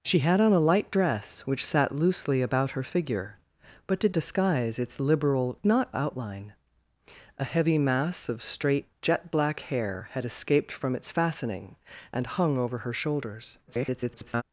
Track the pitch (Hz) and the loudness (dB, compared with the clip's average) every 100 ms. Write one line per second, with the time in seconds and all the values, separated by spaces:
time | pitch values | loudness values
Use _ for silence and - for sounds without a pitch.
0 | - 165 143 190 220 185 156 190 - 190 | 2 2 4 4 6 6 6 4 2 0
1 | 180 110 - - - 135 - - 139 143 | 2 0 -4 -10 -4 -2 2 2 2 2
2 | 175 180 - 135 123 131 135 131 135 180 | 2 2 0 0 2 2 0 -4 -2 -2
3 | 147 107 98 - _ _ - - - 190 | 0 -2 -4 -14 _ _ -20 -20 -4 2
4 | 214 175 - - 190 147 117 113 123 - | 2 2 -2 0 2 2 0 -2 -4 -2
5 | 139 156 147 135 127 123 202 233 247 - | 2 2 2 2 0 0 2 2 0 -4
6 | 147 127 110 98 104 - _ _ _ _ | -4 -4 -8 -8 -12 -18 _ _ _ _
7 | - - - - 139 165 160 156 139 127 | -20 -20 -20 -8 -2 2 2 4 4 2
8 | 160 175 - 113 - - 143 139 - _ | 0 -4 -6 -6 -6 -2 0 0 -2 _
9 | - 165 - 156 147 151 - 131 107 92 | 0 0 0 0 0 -2 -4 -2 -2 -6
10 | - 131 123 - - 147 - - 135 127 | -8 -6 -6 -8 2 2 2 -6 -4 -4
11 | - - 165 156 117 92 98 - - - | -4 0 0 -2 -6 -6 -10 -20 -20 -20
12 | - 123 120 - 170 131 123 123 120 117 | -8 -6 -4 0 2 2 0 -4 -6 -4
13 | 156 147 113 110 - - _ - 127 127 | -4 -4 -6 -12 -14 -16 _ -4 -4 -4
14 | 120 - - 117 - | -4 -6 -6 -6 -4